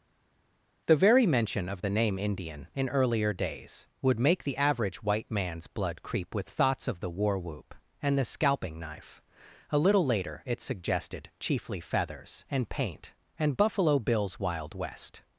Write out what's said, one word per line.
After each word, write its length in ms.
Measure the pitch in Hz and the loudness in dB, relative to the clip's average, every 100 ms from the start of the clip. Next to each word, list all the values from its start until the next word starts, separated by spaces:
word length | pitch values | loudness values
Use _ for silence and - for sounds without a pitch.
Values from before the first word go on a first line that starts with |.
| _ _ _ _ _ _ _ _ - | _ _ _ _ _ _ _ _ 4
The 120 | 151 | 6
very 280 | 190 254 214 | 8 6 6
mention 440 | 131 113 107 90 | 4 2 0 -2
of 140 | 95 | -2
the 100 | 101 | 0
name 260 | 101 113 95 | 2 2 2
"Indian" 500 | 104 98 82 73 - | 0 -2 -4 -10 -10
in 160 | 139 135 | -4 -2
earlier 460 | 139 127 117 107 | 2 2 2 0
days 520 | 92 87 71 - - - _ | 0 -2 -4 -10 -12 -12 _
would 180 | 131 110 | 0 2
make 260 | 131 185 | 2 2
the 120 | - 120 | -2 0
average 460 | 143 131 104 - | 0 2 -2 -2
white 280 | 104 107 - | -2 -2 -2
man's 360 | 107 90 82 - | -2 -2 -6 -8
blood 340 | - 92 82 | -4 -4 -4
creep 320 | - 104 87 | -4 -4 -2
with 160 | 104 - | -4 -4
thoughts 380 | - 135 135 - | 0 0 0 -4
of 140 | 90 | -4
the 80 | 92 | -6
war 280 | 85 104 98 | 0 0 0
whoop 380 | 85 76 - - _ _ | -4 -10 -14 -20 _ _
and 160 | 143 139 | 0 0
the 60 | |
scalping 560 | 131 - 147 139 87 80 | 0 0 0 0 -4 -8
knife. 420 | 78 76 - - _ _ - - _ | -10 -12 -18 -20 _ _ -20 -20 _
A 60 | 147 | 2
little 280 | 170 208 143 | 4 4 4
later 360 | 107 78 - - | 2 0 -8 -4
it 160 | 120 | -4
suggested 720 | - 101 87 90 - 82 - _ | -2 -2 0 0 -2 -8 -10 _
chiefly 440 | - 135 - 95 | -2 -2 -2 -8
feathers 640 | - 107 87 73 - - - | -2 0 0 -6 -10 -12 -4
and 200 | 135 120 | -4 -2
paint 440 | - 113 76 - _ _ - | -2 -4 -6 -16 _ _ -2
and 200 | 151 131 | -2 2
"Buffalo 420 | 214 - 165 143 | 0 4 2 2
Bill's 400 | 113 113 101 - | 2 0 0 -2
Wild 340 | 95 82 78 | -2 -2 -6
West." 480 | 92 80 - - - _ | -6 -8 -4 -8 -8 _